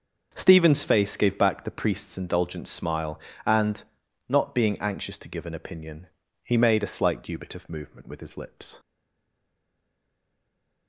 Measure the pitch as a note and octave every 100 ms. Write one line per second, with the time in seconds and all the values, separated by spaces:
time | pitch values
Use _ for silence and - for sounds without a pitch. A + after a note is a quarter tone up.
0 | _ _ _ - - F#3 E3 C#3+ - A2+
1 | G2+ - G2+ - G2 - - - A2 F#2
2 | - - F2+ F2+ F2+ E2+ C#2 - E2+ D#2+
3 | D#2 D#2 - - - A2 G#2+ G#2 - _
4 | _ _ - C#3 C#3+ B2+ G#2+ G2+ G#2 F2
5 | - - - E2+ E2+ E2 - E2+ D#2 D#2
6 | F2 _ _ _ - A#2+ A#2 A2 G2+ -
7 | F#2 C#2 - E2 - - - D#2+ D2+ -
8 | - D2 D#2+ - C2+ _ - - _ _
9 | _ _ _ _ _ _ _ _ _ _
10 | _ _ _ _ _ _ _ _